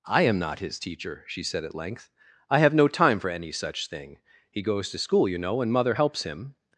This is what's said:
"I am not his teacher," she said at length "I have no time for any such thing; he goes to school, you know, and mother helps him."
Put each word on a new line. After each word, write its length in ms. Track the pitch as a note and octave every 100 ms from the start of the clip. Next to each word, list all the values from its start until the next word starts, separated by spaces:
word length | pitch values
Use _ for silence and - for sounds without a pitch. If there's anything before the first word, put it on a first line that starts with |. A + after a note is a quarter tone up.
"I 180 | - B2+
am 160 | D3 G2
not 200 | E2 D2+
his 200 | F2+ -
teacher," 440 | - D#2+ E2+ D2 -
she 160 | -
said 200 | E2 E2+
at 120 | D#2
length 340 | D#2+ E2 A#2 - _ _ _ _
"I 100 | C#3
have 140 | D3+
no 140 | D#3 C#3+
time 320 | - E3 G#2
for 100 | F#2
any 220 | F2 E2
such 360 | - E2 - -
thing; 300 | D#2 C#2+ - _ _ _
he 120 | G#2
goes 280 | G2 G2+ F#2+
to 80 | F#2+
school, 300 | - G3+ A2
you 100 | F2
know, 240 | F2 A#2+
and 100 | A2+
mother 220 | B2 B2
helps 300 | A#2 D3+ -
him." 320 | E2+ D2+ C3 _ _